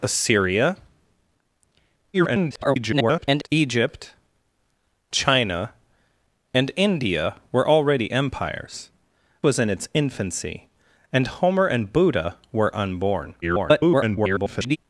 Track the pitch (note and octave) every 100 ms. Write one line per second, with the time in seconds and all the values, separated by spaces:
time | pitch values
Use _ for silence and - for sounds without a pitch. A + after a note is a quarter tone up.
0 | - - - G#2+ F#2 G2 D3 G3 - _
1 | _ _ _ _ _ _ _ _ _ _
2 | _ G3 E3+ G3+ E3 - - B2+ A2 C3+
3 | A#2 D#3+ - C#3+ - D3+ C#3+ A#2 A#2 -
4 | - _ _ _ _ _ _ _ _ _
5 | _ - - C3 A2 E2+ G#2 _ _ _
6 | _ _ _ _ _ B2+ C3+ - G3+ E3+
7 | G2+ E2 F2 - _ B2+ B2+ D#3 C#3+ C#3+
8 | G#2+ B2 C#3 - D#2+ - - - - _
9 | _ _ _ _ D3+ B2+ A2 F#2+ - D#3
10 | C#3+ - G2 - F2 - _ _ _ _
11 | _ C3 C3 - F3+ F#3+ F#3+ B2 G2 D3+
12 | F3+ A2+ E2+ - _ A2 G#2 G#2+ G2 F2+
13 | G2 F#2+ D2+ - E3+ F#3 E3+ D3+ E3 C#3+
14 | A2+ G#2 G#2 F#2+ G2 - B2+ D#3